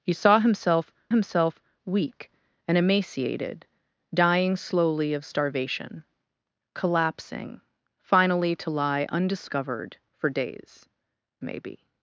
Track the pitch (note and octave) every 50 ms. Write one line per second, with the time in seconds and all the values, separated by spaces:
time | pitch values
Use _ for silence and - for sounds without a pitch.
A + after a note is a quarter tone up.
0 | _ - E3+ - - G#3 G#3 A3+ G#3+ A#3+ G#3 - - F#3 E3+ E3 E3 _ _ _
1 | _ _ A3+ A#3 G3 - - F3 E3 E3 - _ _ _ _ _ _ F#3+ F3+ G#3
2 | E3 - - _ - _ _ _ _ _ _ _ _ - E3+ F3 F3 F#3 G3 G3+
3 | F#3+ - - C#3 B2+ B2 B2 A#2+ - - - E3 - _ _ _ _ _ _ _
4 | _ _ - F3 F3 F3 F3 F3+ F#3 F#3 F#3+ F3+ - - - F3 E3+ E3 D#3 D3+
5 | D3+ D3 D3 C#3+ D3 - - - D3 C#3+ C3+ C3 C3 C#3 - - - - - E3
6 | - _ _ _ _ _ _ _ _ _ _ _ _ _ _ - - F3 E3+ E3
7 | E3 D#3+ - - - - - - - - - - _ _ _ _ _ _ _ _
8 | _ _ G3 F#3 F#3 F#3 F3+ F3 F3 E3+ E3+ - - E3 D#3 D3 C#3+ C#3+ C#3 C#3+
9 | C#3+ - - E3+ F#3 F#3 G3 F#3 - - - C#3 C3 C3+ B2 A2 D2+ - - _
10 | _ _ _ _ - D3 B2+ C#3+ B2+ G#2 - - - _ - - - _ _ _
11 | _ _ _ _ _ _ _ _ - - - - - - - _ _ _ _ _